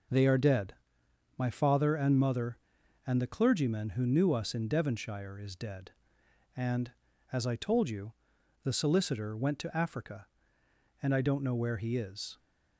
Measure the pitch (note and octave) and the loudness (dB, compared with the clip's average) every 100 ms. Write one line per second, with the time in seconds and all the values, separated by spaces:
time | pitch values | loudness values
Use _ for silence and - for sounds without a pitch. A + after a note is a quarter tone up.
0 | _ B2+ C3+ C3 C#3+ B2 G2 - _ _ | _ 4 6 6 4 4 0 -12 _ _
1 | _ _ _ - B2+ - D3 C#3 D3 D#3 | _ _ _ -6 -4 2 2 4 2 2
2 | C#3 C3+ C3+ B2 A#2+ A#2+ _ _ _ _ | 4 4 4 0 -4 -8 _ _ _ _
3 | - B2+ B2 - A#3 G3+ B2+ A2 G#2+ F#2+ | -2 0 0 2 2 4 0 0 -4 -2
4 | B2 C#3+ F#3+ B2 G#2 A#2+ A2 D3+ D3 A#2 | 2 2 2 0 -2 -4 -2 0 0 -4
5 | - G2+ G2 G2 G2+ F#2 A2 F#2+ F#2 _ | -6 -10 -10 -10 -12 -10 -10 -10 -16 _
6 | _ _ _ _ _ - B2 B2 A#2+ _ | _ _ _ _ _ -6 -2 -2 -4 _
7 | _ _ _ C3 A#2+ A#2 - A#3+ D#3+ G#2 | _ _ _ -4 -2 -4 0 0 0 -4
8 | G#2 _ _ _ _ _ C3+ A#2+ B2+ F3+ | -8 _ _ _ _ _ -4 0 2 2
9 | - A2 G#2+ A2 C#3 C#3+ E3 D#3+ E3+ A#2+ | 0 -4 -4 -2 -2 -2 -6 -4 -4 -6
10 | - G2 G2 _ _ _ _ _ _ _ | -12 -16 -16 _ _ _ _ _ _ _
11 | C#3 C3+ C3 C#3 C3+ A#2+ A#2 A2+ A2+ B2 | 0 2 2 0 0 -2 -2 -2 -2 -2
12 | G2 G2 - - _ _ _ | -4 -10 -12 -14 _ _ _